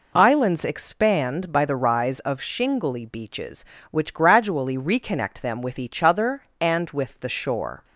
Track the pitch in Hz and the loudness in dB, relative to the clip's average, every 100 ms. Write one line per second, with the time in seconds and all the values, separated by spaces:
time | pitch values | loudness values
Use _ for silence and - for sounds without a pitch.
0 | _ - 208 302 220 170 123 - - - | _ 6 6 6 2 0 -2 -4 -6 2
1 | 214 185 127 151 185 147 143 131 123 117 | 2 2 0 -4 -2 0 0 2 2 2
2 | 123 135 - 135 - - 254 269 165 123 | 0 -2 -4 -6 -6 -4 -2 0 -2 -4
3 | 117 113 110 - 78 - - - - 156 | -8 -10 -10 -10 -8 -8 -10 -20 -6 -4
4 | 151 - 165 214 208 156 131 131 139 240 | -4 2 6 6 4 -2 -2 -4 -2 -2
5 | - 165 101 - 123 117 127 123 123 - | -2 -4 -4 -6 -6 -4 -6 -6 -8 2
6 | 165 175 233 277 _ _ 165 165 175 143 | 2 4 -2 -4 _ _ -2 0 -2 -4
7 | 131 _ 123 - - 113 65 64 _ | -4 _ -6 -4 -2 -4 -4 -8 _